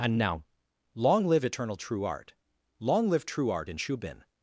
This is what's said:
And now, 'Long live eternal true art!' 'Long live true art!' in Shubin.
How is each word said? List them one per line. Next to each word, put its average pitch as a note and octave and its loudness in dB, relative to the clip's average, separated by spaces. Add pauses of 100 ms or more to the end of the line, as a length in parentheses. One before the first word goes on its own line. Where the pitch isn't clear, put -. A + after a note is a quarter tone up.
And A#2 2
now, F2 0 (500)
'Long E3 4
live D#3+ 4
eternal A#2 -4
true G2+ -4
art!' D#2+ -6 (460)
'Long F3+ 2
live E3+ 2
true C3 -2
art!' E2 -4
in E2 -8
Shubin. E2+ -8 (200)